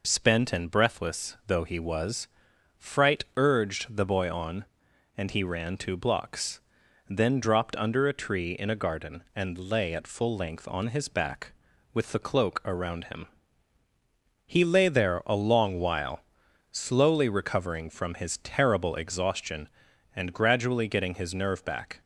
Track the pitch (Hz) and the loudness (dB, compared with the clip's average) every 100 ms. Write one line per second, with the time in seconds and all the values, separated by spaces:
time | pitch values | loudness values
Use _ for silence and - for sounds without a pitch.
0 | - - 120 113 123 87 85 104 117 - | 0 4 6 4 2 -2 0 4 4 2
1 | 85 - - - - 90 82 85 82 80 | -6 -6 -10 -12 -2 0 0 -4 -4 -2
2 | 85 113 - _ _ _ _ _ - - | -2 -4 -10 _ _ _ _ _ -4 4
3 | 143 151 - - 143 127 104 95 - 104 | 4 4 -4 0 2 4 0 -4 -6 -2
4 | 98 95 90 85 80 92 - _ _ _ | 2 2 2 -2 -4 -6 -10 _ _ _
5 | _ - 98 104 92 85 85 92 - 92 | _ -8 -4 -2 -2 -4 -4 -6 -6 -4
6 | 120 101 - - - - _ _ _ _ | 0 -2 -2 -8 -8 -8 _ _ _ _
7 | _ 101 117 135 110 110 117 - 107 123 | _ 2 2 2 4 2 2 -2 0 0
8 | 143 139 - 98 85 90 101 110 90 80 | 0 -2 -4 -2 -2 -4 -4 -2 -2 -4
9 | 80 82 - - 95 87 92 110 90 80 | -8 -12 -12 -6 -6 -6 -2 0 0 -4
10 | - - 117 107 85 82 - 92 113 139 | -8 -4 -2 -2 -4 -6 -6 -4 -2 -4
11 | - 90 76 - - - _ _ _ 113 | -4 -2 -2 -6 -16 -20 _ _ _ -4
12 | - 110 - 135 101 - - 90 90 85 | -2 -4 0 0 0 -2 -6 -4 -4 -6
13 | - - 82 _ _ _ _ _ _ _ | -10 -12 -14 _ _ _ _ _ _ _
14 | _ _ _ _ _ 175 175 185 185 127 | _ _ _ _ _ 2 6 6 6 4
15 | 98 87 - 104 104 117 104 90 87 78 | 2 0 0 0 4 4 4 0 0 0
16 | 67 - _ _ _ _ _ - - 127 | -4 -8 _ _ _ _ _ -12 0 4
17 | 147 156 131 101 - 98 90 82 80 - | 6 6 2 0 0 -2 0 -6 -8 -6
18 | 87 82 87 - - - 135 101 87 - | -6 -4 -6 -6 -4 2 4 4 0 -4
19 | 85 90 92 - - 78 76 _ _ _ | -6 -2 0 -2 -6 -10 -10 _ _ _
20 | _ - 90 - 110 123 120 123 110 101 | _ -8 -8 2 4 4 2 -2 0 0
21 | 92 87 87 92 98 95 - 67 - - | 0 -4 -6 -2 -2 -2 -4 -8 -10 -18